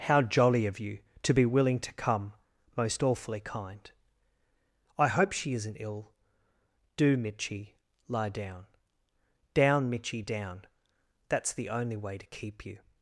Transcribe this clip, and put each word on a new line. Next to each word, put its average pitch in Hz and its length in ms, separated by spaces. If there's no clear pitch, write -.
"How 143 180
jolly 123 420
of 98 140
you 104 200
to - 100
be 127 140
willing 127 360
to - 120
come 104 400
most 117 280
awfully 117 360
kind! 101 520
I 147 100
hope 180 280
she - 200
isn't 107 240
ill? 107 360
Do, 143 220
Mitchy, 107 580
lie 113 220
down. 95 380
Down, 139 360
Mitchy, 120 320
down! 101 460
that's - 240
the 113 180
only 117 260
way 101 220
to - 100
keep - 360
you." 98 140